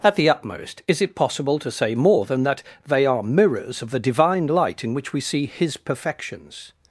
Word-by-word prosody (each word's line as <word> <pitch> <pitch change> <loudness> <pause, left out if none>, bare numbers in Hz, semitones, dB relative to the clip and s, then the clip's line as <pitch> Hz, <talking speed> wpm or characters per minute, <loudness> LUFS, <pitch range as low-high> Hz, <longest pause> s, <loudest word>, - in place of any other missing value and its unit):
At 205 -1 +6
the 160 -5 +4
utmost 150 - -3
is 185 - +2
it 195 -1 0
possible 145 -3 0
to 145 -4 -6
say 110 -1 -1
more 185 - +4
than 130 -2 -1
that 140 +1 -1 0.2
they 140 -2 +3
are 130 -3 +2
mirrors 125 - +1
of 115 - -11
the 130 - -1
Divine 160 +7 +2
Light 160 -1 0
in 115 +1 -3
which 140 -1 -6
we 145 - -2
see 145 +1 -2
His 165 0 -3
Perfections? - - -8
145 Hz, 210 wpm, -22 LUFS, 130-170 Hz, 0.2 s, At